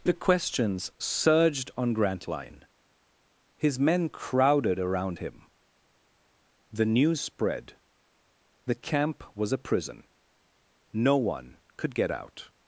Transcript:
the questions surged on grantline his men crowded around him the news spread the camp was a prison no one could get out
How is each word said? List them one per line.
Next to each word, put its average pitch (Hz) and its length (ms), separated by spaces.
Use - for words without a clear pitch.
the 180 100
questions 113 840
surged 156 800
on 120 160
grantline 92 720
his 143 220
men 160 320
crowded 131 720
around 92 400
him - 300
the 110 140
news 139 340
spread - 540
the 123 100
camp 151 500
was 104 160
a 131 60
prison 76 480
no 127 240
one 71 400
could 135 200
get 92 180
out 55 360